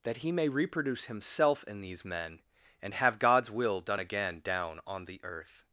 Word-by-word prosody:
That 115 Hz, -, -3 dB
He 165 Hz, +1 st, -3 dB
may 165 Hz, -3 st, +2 dB
reproduce 140 Hz, -3 st, -1 dB
Himself 145 Hz, +7 st, +2 dB
in 105 Hz, -1 st, -11 dB
these 90 Hz, -2 st, -11 dB
men, 85 Hz, -3 st, -7 dB, 0.4 s
and 100 Hz, 0 st, -8 dB
have 125 Hz, -4 st, +4 dB
God's 120 Hz, -1 st, +6 dB
will 105 Hz, -4 st, 0 dB
done 100 Hz, +3 st, -2 dB
again 90 Hz, -2 st, -3 dB
down 90 Hz, -4 st, -3 dB
on 95 Hz, -2 st, -8 dB
the 90 Hz, +1 st, -14 dB
earth. -, -, -12 dB
100 Hz, 190 wpm, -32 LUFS, 90-130 Hz, 0.4 s, God's